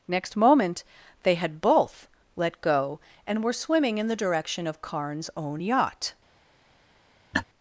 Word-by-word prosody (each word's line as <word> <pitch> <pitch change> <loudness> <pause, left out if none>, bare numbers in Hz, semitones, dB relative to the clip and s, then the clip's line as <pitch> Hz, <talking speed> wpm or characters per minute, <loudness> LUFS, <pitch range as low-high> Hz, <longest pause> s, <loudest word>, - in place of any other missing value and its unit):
Next 180 +1 -3
moment 215 -6 +5 0.4
they 185 -1 +5
had 165 -2 -5
both 295 +11 +3 0.3
let 170 -1 -2
go, 145 -1 +1 0.3
and 215 +1 -1
were 240 +2 +1
swimming 260 -3 +1
in 215 +1 -1
the 225 - 0
direction 175 -4 -2
of 155 0 -6
Carne's 150 +1 -6
own 150 0 -6
yacht. 245 +8 0
180 Hz, 135 wpm, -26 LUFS, 155-225 Hz, 0.4 s, moment